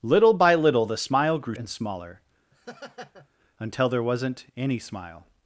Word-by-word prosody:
Little 225 Hz, -, +6 dB
by 180 Hz, -4 st, +6 dB
little 150 Hz, -9 st, +2 dB
the 110 Hz, 0 st, -5 dB
smile 145 Hz, +7 st, 0 dB
grew 120 Hz, -7 st, -9 dB
and 115 Hz, 0 st, -11 dB
smaller, 95 Hz, -4 st, -10 dB, 1.4 s
until 115 Hz, +4 st, -2 dB
there 125 Hz, -1 st, -2 dB
wasn't 125 Hz, +1 st, -4 dB
any 130 Hz, 0 st, -3 dB
smile. 85 Hz, -6 st, -15 dB
125 Hz, 145 wpm, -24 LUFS, 110-140 Hz, 1.4 s, Little